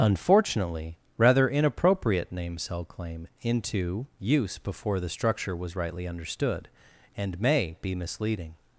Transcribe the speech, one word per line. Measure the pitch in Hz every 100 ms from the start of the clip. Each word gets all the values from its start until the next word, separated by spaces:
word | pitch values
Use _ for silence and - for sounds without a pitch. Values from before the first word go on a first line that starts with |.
Unfortunately | 110 95 - 202 208 113 87 82 82 82 _ -
rather | 117 131 131
inappropriate | 143 151 - 180 196 117 92 -
name | 90 87 85
cell | - 87 85
claim | - 85 82 82 _
into | 117 120 - 101 90 98 135 _
use | 98 147 101 -
before | - - 107 95
the | 87
structure | - 113 - - 87
was | 87 90
rightly | 85 87 90
understood, | 85 82 - 139 85 - _ - _ _ -
and | 101 87
may | 117 151 82 82
be | 92
misleading. | 90 87 - 107 110 80 80 _